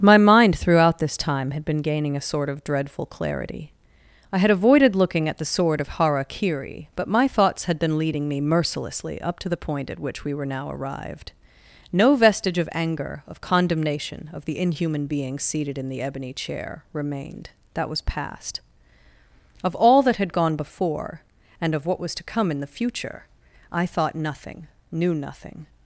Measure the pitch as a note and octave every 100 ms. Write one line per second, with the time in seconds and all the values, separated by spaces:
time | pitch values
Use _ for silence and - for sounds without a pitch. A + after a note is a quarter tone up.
0 | G3 G#3 G#3 A3 A3+ D#3 - E3+ E3 D#3+
1 | D#3 - - C#3 C3+ D3 D3+ D3+ D3+ D3+
2 | D3 C#3+ - D3 C#3+ C#3+ - C#3 C#3+ -
3 | - - E3 C#2+ A#1 - D3+ _ _ _
4 | _ _ _ F#3+ G#3 G3 A3 C#4+ C4+ F#3+
5 | F#3 E3 D#3 - D#3 - E3+ D3+ C#3+ -
6 | D#3+ C#3 C3+ - G3 C#3+ C3 - D3 -
7 | - G#3+ C4 - G3 - - D#3+ D#3+ D#3
8 | D#3+ D3+ D3 C#3 D3 E3 D#3 C#3 B2+ -
9 | E3 D3 E3+ - F3 F3 - C#3+ C3+ E3+
10 | D3 - D3 C#3+ C#3 C3+ C#3+ C3+ C3+ -
11 | - - - _ _ _ _ - - F3
12 | A#3+ C#4 A3+ G3 F#3+ F3 D#3+ D#3+ E3 D#3+
13 | C#3+ C#3+ - - - F3+ F3+ D#3+ D#3 D3
14 | - - D3+ D#3+ D#3 D3+ F3+ D3+ E3+ D3+
15 | C#3+ D3 C3 C#3+ - D#3 C#3+ C#3 C3 C3
16 | C3+ C#3 B2+ - - C#3 - - _ D3+
17 | D3 C#3 - - - _ _ - D#3 D#3
18 | - - C#3 - - - _ _ _ _
19 | _ _ _ _ _ _ D3 E3+ A#3 C4+
20 | B3+ A3 F#3+ F3+ E3 D#3 D3 - F3 D3+
21 | - D#3+ _ _ _ _ E3 D#3 D3+ F#3
22 | E3+ - - A3+ G3 C#3+ C#3+ - A#3+ -
23 | - - - _ _ _ _ E3+ F3 -
24 | D#3 D#3+ D#3 - - - D#3+ _ _ E3
25 | F3 D#3+ C3+ C3+ - - D3+ _